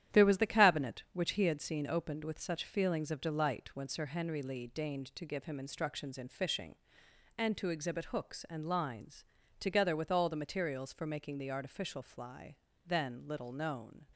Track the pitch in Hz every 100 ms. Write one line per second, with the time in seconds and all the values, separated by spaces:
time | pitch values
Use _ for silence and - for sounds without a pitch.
0 | _ 214 202 196 220 226 202 160 131 -
1 | - 180 175 - 180 151 - 151 143 165
2 | 160 151 156 156 - 165 - 208 190 160
3 | 147 147 160 151 151 120 - - 135 -
4 | 143 165 165 156 131 131 120 - 151 139
5 | 131 - 156 143 170 143 135 - 156 -
6 | 139 131 127 - 110 - 82 - _ -
7 | - - _ - 226 208 185 165 147 165
8 | - 220 - - - 160 156 180 143 113
9 | - - - _ _ - 190 196 185 156
10 | 160 180 170 156 147 196 165 131 135 -
11 | 156 151 - 143 135 135 131 - 190 135
12 | - - 123 139 165 - _ _ 170 175
13 | 135 123 143 147 123 131 160 131 110 -
14 | -